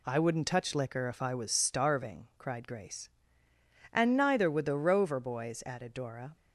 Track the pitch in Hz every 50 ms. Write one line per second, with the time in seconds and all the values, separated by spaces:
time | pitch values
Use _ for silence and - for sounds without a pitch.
0 | _ 127 127 151 165 170 160 160 147 - 180 185 - - - 147 135 127 - 131
1 | 127 123 117 - 131 127 127 127 113 104 - - - - - 135 135 151 147 131
2 | 127 113 92 - 110 _ _ _ - 139 123 120 123 - 123 110 92 - - -
3 | - - _ _ _ _ _ _ _ _ _ _ _ _ _ _ - - - 220
4 | 233 240 247 269 277 277 277 240 196 165 147 156 143 147 143 143 147 175 185 202
5 | 202 156 143 127 123 131 120 117 117 117 113 - - 135 127 120 123 120 117 131
6 | 127 117 113 117 123 147 156 _ _ _